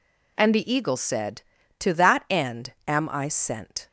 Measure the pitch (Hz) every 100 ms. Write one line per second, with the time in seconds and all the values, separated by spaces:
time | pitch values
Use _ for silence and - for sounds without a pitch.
0 | _ _ _ - 214 220 185 262 208 127
1 | - 117 104 110 _ _ _ _ 196 165
2 | 180 262 - 185 131 117 120 _ - 151
3 | 156 143 139 - - 110 - - -